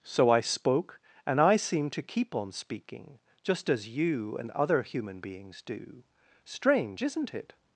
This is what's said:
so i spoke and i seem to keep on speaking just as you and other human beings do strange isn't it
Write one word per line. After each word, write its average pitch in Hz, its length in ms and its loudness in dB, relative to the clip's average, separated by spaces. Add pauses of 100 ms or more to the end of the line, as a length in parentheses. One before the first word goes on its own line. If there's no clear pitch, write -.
so 127 260 4
i 117 120 8
spoke - 580 0 (260)
and 135 140 2
i 180 160 8
seem 156 360 -2
to - 100 -6
keep - 340 -4
on 101 160 -4
speaking - 680 -12 (240)
just - 260 -2
as 110 180 2
you 120 500 -2
and 120 140 -6
other 151 320 2
human 104 360 -6
beings 95 420 -12
do - 420 -12 (400)
strange 160 580 0
isn't 285 320 -4
it - 200 -10 (220)